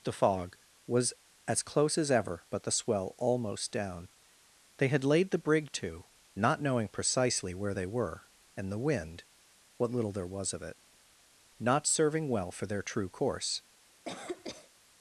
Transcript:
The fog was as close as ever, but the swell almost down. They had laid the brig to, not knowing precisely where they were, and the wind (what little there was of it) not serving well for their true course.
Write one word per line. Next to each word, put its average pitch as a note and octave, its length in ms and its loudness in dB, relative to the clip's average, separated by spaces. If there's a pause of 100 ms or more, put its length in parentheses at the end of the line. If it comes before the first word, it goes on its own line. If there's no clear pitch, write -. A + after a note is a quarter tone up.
The A#2+ 100 -4
fog F#2 440 2 (300)
was B2 260 2 (340)
as A#2 160 2
close D3+ 340 2
as D3+ 140 0
ever, G2+ 380 2
but G2+ 140 -4
the A#2 80 -4
swell G#2+ 460 0
almost B2 540 0
down. F#2 360 -6 (680)
They C#3 100 4
had C3+ 160 2
laid D#3+ 280 4
the F#3 60 2
brig D#3 360 2
to, E2+ 320 -8 (300)
not C#3 260 2
knowing B2+ 260 0
precisely A#2 680 0
where G2 220 -2
they F#2 120 -2
were, G#2 420 -4 (280)
and G2 160 -4
the G#2 60 -4
wind G2 460 -2 (540)
(what A#2+ 140 2
little A#2 200 0
there F#2 160 -4
was F#2+ 260 -4
of E2 80 -8
it) E2 160 -12 (800)
not B2 280 2
serving D#3 440 2
well F#2+ 200 0
for - 160 -6
their G2+ 160 -4
true G2 280 -2
course. - 520 -2 (1400)